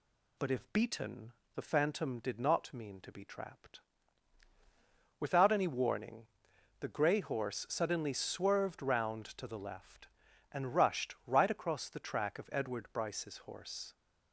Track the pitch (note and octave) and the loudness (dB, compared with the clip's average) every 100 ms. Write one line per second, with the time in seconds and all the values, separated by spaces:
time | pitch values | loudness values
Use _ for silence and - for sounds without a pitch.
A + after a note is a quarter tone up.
0 | _ _ _ _ C3 B2+ - G#3 A#3 - | _ _ _ _ -2 -2 0 0 0 -2
1 | A2 G#2+ A2 - _ - - D3 D3 - | -6 -6 -12 -18 _ -10 2 4 4 0
2 | C#3+ B2 B2+ A2 C3+ E3 - B2 A2 F#2+ | -4 -2 -4 0 2 2 0 -10 -10 -12
3 | - G#2 G2 - A2 B2+ - - _ _ | -12 -14 -14 -10 -12 -12 -20 -20 _ _
4 | _ _ _ _ - _ - _ _ _ | _ _ _ _ -20 _ -20 _ _ _
5 | _ _ D3 F3 G3+ G#3 F#3 B2+ B2 A2 | _ _ 2 6 6 6 0 2 2 2
6 | G#2+ A2+ A2+ _ _ _ _ _ A#2+ - | -4 -14 -18 _ _ _ _ _ -8 2
7 | D#3 G#3 D#3 A#2 G#2 - - - E3 E3+ | 4 4 0 -2 -2 -4 -8 -2 0 0
8 | D3+ B2+ - - F#3+ G3+ G3 - C3+ B2 | 0 -2 -4 0 2 2 0 -2 0 2
9 | A2 A2 G#2+ - A#2 A2 G2 F#2+ - - | 2 -4 -10 -12 -8 -6 -8 -10 -16 -20
10 | - _ _ - _ C#3+ C3 D3 C#3 - | -20 _ _ -20 _ -6 0 6 4 4
11 | - - - C3 G3 A3 - D3 - - | -8 -10 4 4 6 2 -2 -2 -4 -10
12 | - B2 G#2 - - C3+ C3 A#2+ - A#2 | -4 -2 -2 -4 -4 -4 -2 -4 -4 -4
13 | G#2+ - - - - G#2 G#2 - - _ | -4 -6 -10 -14 -14 -14 -12 -12 -12 _
14 | _ _ _ | _ _ _